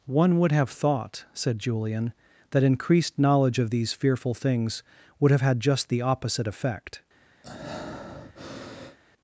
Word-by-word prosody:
"One 170 +6 +3
would 175 -2 +3
have 145 -5 +2
thought," 130 -6 -3
said 125 -7 -3
Julian, 110 +1 -4 0.4
"that 140 -2 +2
increased 145 +5 +2
knowledge 140 -3 +4
of 120 -3 0
these 115 -1 -2
fearful 130 -3 -1
things 115 -3 -2 0.4
would 145 - +5
have 140 -1 +4
had 130 -2 +2
just 135 0 0
the 120 -1 -1
opposite 125 -2 -2
effect." 100 -6 -7
130 Hz, 130 wpm, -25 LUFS, 115-140 Hz, 0.4 s, would